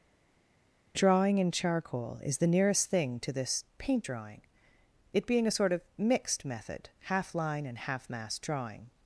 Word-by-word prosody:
Drawing 195 +1 +6
in 180 -2 +2
charcoal 165 -9 -2
is 140 -2 -1
the 170 - +3
nearest 190 +3 +5
thing 135 -11 0
to 145 - -5
this 130 -2 -1
"paint 260 -4 0
drawing," 110 - -9 0.7
it 200 - +1
being 240 -2 +3
a - - +2
sort 195 -3 +3
of 175 -1 0 0.2
mixed 220 - +1
method, 115 -5 -9
half 190 -2 -2
line 155 -3 -2
and 120 -4 -9
half 130 +1 -6
mass 110 -3 -5
drawing. 120 -7 -6
165 Hz, 160 wpm, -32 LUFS, 125-190 Hz, 0.7 s, Drawing